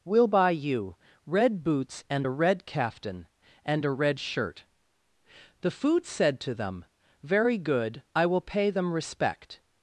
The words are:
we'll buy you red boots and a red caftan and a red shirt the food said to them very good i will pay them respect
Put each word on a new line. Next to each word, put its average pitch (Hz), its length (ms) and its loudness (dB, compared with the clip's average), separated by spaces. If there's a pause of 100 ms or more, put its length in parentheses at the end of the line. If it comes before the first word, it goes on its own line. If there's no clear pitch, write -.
we'll 226 240 4
buy 190 220 6
you 135 460 -2 (320)
red 196 360 2
boots 139 460 0
and 139 160 0
a 135 80 0
red 170 340 0
caftan 107 600 -6 (380)
and 151 200 -2
a 143 60 0
red 143 300 0
shirt - 420 -6 (1000)
the 180 100 -2
food 330 360 0
said 147 320 0
to 123 160 -6
them 95 300 -6 (360)
very 214 380 0
good 131 440 -2 (120)
i 165 100 4
will 180 160 0
pay 202 300 -2
them 180 220 -2
respect - 680 -4 (240)